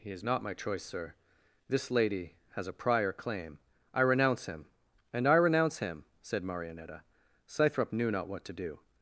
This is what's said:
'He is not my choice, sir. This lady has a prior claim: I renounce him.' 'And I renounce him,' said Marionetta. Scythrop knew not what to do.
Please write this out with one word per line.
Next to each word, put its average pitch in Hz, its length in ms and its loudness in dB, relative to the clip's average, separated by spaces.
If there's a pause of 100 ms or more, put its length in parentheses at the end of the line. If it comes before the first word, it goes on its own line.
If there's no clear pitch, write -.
'He 107 80 -12
is 95 160 -8
not 120 180 0
my 104 120 -6
choice, 98 300 -4
sir. 85 300 -8 (540)
This 127 240 -2
lady 101 440 2 (160)
has 92 160 -6
a 90 60 -8
prior 110 380 2
claim: 87 480 -8 (340)
I - 60 0
renounce 131 460 4
him.' 80 220 -8 (440)
'And 123 160 0
I 151 80 8
renounce 160 440 4
him,' 82 260 -6 (160)
said 101 200 -4
Marionetta. 82 600 -8 (440)
Scythrop 143 480 2
knew 113 200 0
not 92 160 -2
what 95 160 -8
to 92 100 -10
do. 82 260 -6 (220)